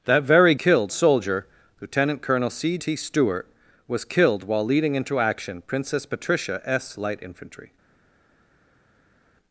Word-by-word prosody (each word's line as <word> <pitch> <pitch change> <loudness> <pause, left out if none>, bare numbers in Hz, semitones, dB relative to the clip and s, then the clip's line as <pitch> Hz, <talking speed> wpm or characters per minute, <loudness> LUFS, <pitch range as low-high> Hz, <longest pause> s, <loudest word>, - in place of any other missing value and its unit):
That 145 - +4
very 160 +3 +7
killed 130 - +2
soldier, 100 - +1 0.3
Lieutenant 140 +1 -1
Colonel 125 -2 0
C 165 +8 -3
T 155 -2 -4
Stewart, - - -1 0.4
was - - -5
killed 100 -2 +2
while 105 +2 -2
leading 145 +5 +1
into 135 +1 -2
action 100 -4 -3
Princess 135 - -5
Patricia 175 +3 -3
s 130 -2 -4
Light 105 0 -6
Infantry. 90 -1 -17
130 Hz, 125 wpm, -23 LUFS, 105-150 Hz, 0.4 s, very